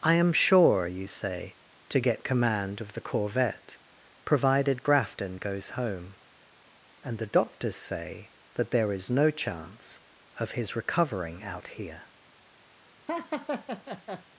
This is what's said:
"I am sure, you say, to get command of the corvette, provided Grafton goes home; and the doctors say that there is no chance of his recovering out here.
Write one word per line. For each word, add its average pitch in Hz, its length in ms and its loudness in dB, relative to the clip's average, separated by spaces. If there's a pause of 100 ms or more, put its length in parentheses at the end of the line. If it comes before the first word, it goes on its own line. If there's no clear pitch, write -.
"I 160 120 6
am 175 180 4
sure, 135 540 6
you 92 180 -6
say, 92 520 -6 (320)
to 135 100 2
get 120 240 0
command 110 580 2
of 101 120 -10
the - 80 -6
corvette, 107 760 -2 (480)
provided 135 560 2
Grafton 110 540 2
goes 98 380 -6
home; 98 440 -4 (880)
and 120 140 -6
the 110 80 -4
doctors 147 500 0
say 87 540 -8 (240)
that - 180 0
there 107 220 2
is 95 160 -6
no 143 200 4
chance 90 720 -8 (400)
of 113 120 -2
his 117 220 -4
recovering 101 680 -2
out 92 240 -10
here. - 380 -10 (2250)